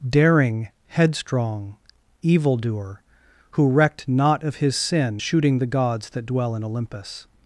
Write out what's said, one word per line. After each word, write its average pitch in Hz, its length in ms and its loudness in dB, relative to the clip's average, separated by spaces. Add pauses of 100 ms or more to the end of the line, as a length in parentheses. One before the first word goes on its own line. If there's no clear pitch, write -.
Daring, 131 600 2 (180)
headstrong, 117 880 -2 (480)
evildoer 120 800 0 (480)
who 143 180 2
recked 147 380 2
not 143 360 2
of 156 120 -4
his 143 200 0
sin 123 460 -2
shooting 143 420 0
the 127 80 0
gods 120 440 -2
that 117 160 -10
dwell 123 280 -2
in 107 80 -6
Olympus. 110 640 -8 (200)